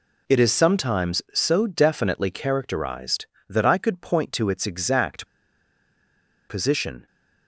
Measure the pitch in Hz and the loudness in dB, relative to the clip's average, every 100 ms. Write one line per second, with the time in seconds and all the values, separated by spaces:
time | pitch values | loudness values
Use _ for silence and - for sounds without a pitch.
0 | _ _ _ 127 117 - 165 196 127 101 | _ _ _ 4 4 4 4 4 0 0
1 | 87 85 - - - 175 226 165 151 156 | 0 -4 -4 -6 0 0 0 2 2 4
2 | 101 - 98 - 139 135 - 85 67 64 | -2 0 -4 -4 -4 -4 -2 -4 -4 -8
3 | 64 - - _ _ 101 110 185 226 180 | -6 -8 -8 _ _ 2 2 2 0 -6
4 | - 170 - - 104 95 107 87 90 131 | -2 -2 -2 -2 -2 -2 -6 -6 -2 0
5 | 85 - - _ _ _ _ _ _ _ | 0 -6 -18 _ _ _ _ _ _ _
6 | _ _ _ _ _ 98 123 147 - 62 | _ _ _ _ _ -4 -2 -2 -4 -10
7 | - _ _ _ | -18 _ _ _